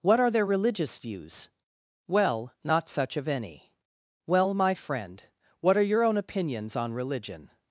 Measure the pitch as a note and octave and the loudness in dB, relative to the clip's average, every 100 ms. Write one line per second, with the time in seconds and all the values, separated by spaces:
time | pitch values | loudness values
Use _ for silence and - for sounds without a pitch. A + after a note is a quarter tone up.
0 | F3 A#3 B3 A3 G3 G3 G#3+ G#3 D3+ - | 4 4 4 2 2 2 2 0 -6 -6
1 | A#2 G2 D#2 - - _ _ _ _ _ | -8 -8 -10 -16 -20 _ _ _ _ _
2 | - G3 F#3 A2+ B2+ _ D3 C#3 - - | 0 2 2 0 -6 _ 0 0 0 -4
3 | C3 D3+ C#3 C#3 G2+ D2+ _ _ _ _ | -2 -2 -2 -4 -6 -12 _ _ _ _
4 | _ _ - F#3 F#3+ G3 F#3+ F#3+ - C3 | _ _ 0 2 2 2 0 0 -4 -6
5 | F#2+ F#2 - _ _ _ F3 G3 G3+ G#3+ | -6 -14 -20 _ _ _ 2 4 4 2
6 | A#3 G#3 G3 G3 E3+ A2+ G#2+ C3+ A#2 A#2 | 2 0 -2 -4 -2 -2 -4 -4 -4 -4
7 | C3 C3+ G#2 E2 D2 _ _ | -4 -6 -6 -14 -16 _ _